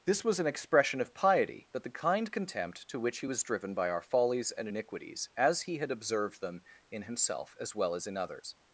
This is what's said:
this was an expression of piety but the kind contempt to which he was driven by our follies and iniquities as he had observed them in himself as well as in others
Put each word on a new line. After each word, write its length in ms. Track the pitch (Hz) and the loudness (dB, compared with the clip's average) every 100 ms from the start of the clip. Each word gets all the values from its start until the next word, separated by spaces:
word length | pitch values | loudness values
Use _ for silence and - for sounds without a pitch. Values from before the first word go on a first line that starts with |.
this 180 | - 196 | 0 2
was 160 | 233 185 | 2 2
an 80 | 156 | 0
expression 520 | - - 151 139 131 | -2 6 6 6 0
of 140 | 120 | -2
piety 560 | - 190 180 101 57 - | 4 6 6 4 -2 -8
but 100 | 127 | -8
the 60 | 123 | -8
kind 420 | - 160 202 220 | -2 2 2 0
contempt 560 | 220 185 104 85 - - | -4 -4 -4 -6 -8 -10
to 120 | - | -2
which 180 | 120 - | -2 -2
he 80 | 135 | -4
was 160 | 127 | -4
driven 320 | - 107 98 | -2 -2 -2
by 160 | 98 90 | -2 0
our 120 | 87 | 0
follies 500 | - 127 123 123 117 | 2 2 4 2 -2
and 160 | - | -6
iniquities 640 | 110 104 - 95 82 - - - | -6 -6 -6 -10 -10 -10 -8 2
as 240 | 139 170 | 2 2
he 160 | - 160 | -4 -6
had 120 | 143 | -4
observed 520 | 117 110 110 104 - | -4 -2 -2 -2 -4
them 220 | 92 87 - - _ | -8 -8 -14 -20 _
in 120 | 110 | -12
himself 520 | 98 117 - 67 - - | -8 -4 -2 -2 -8 -10
as 120 | 117 | -8
well 220 | 107 90 | -2 0
as 100 | 87 | 0
in 120 | 101 98 | -4 -4
others 400 | 87 71 - - _ | -6 -8 -14 -18 _